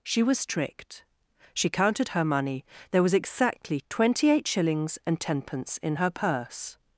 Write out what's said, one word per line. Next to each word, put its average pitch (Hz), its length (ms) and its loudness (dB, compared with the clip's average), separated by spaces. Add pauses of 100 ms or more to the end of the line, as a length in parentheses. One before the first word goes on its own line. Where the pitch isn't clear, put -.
She - 180 0
was 247 240 2
tricked. - 600 -8 (480)
She - 160 0
counted 214 400 2
her 165 160 0
money. 139 400 -2 (260)
There 180 120 4
was 180 100 4
exactly - 760 -2
twenty - 420 2
eight - 180 2
shillings 156 580 0
and 165 140 0
tenpence 139 580 -4
in 151 200 -4
her 180 140 0
purse. - 680 -4 (200)